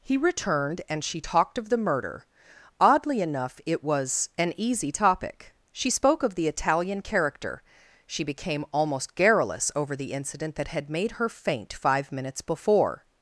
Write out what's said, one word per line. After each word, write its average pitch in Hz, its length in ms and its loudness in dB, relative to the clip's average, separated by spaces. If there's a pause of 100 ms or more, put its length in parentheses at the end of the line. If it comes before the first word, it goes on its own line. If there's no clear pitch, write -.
He 269 160 -2
returned, 170 720 0
and 156 140 -4
she - 180 -6
talked - 380 0
of 214 120 -6
the 240 80 2
murder. 139 480 -2 (540)
Oddly 269 420 6
enough, 143 440 -2
it 165 180 0
was 139 540 -2
an 170 200 0
easy 220 340 -2
topic. - 600 0 (200)
She - 160 -4
spoke 285 340 4
of 196 140 0
the 165 120 0
Italian 180 540 0
character; 156 600 -2 (440)
she - 180 -6
became 147 480 -4
almost 147 440 -2
garrulous 165 600 2
over 143 200 -2
the 135 160 -8
incident 147 440 -8
that 143 120 -4
had 143 200 -6
made 170 240 -2
her 233 160 -4
faint - 460 -6
five 139 380 0
minutes 131 300 -6
before. 165 640 2 (180)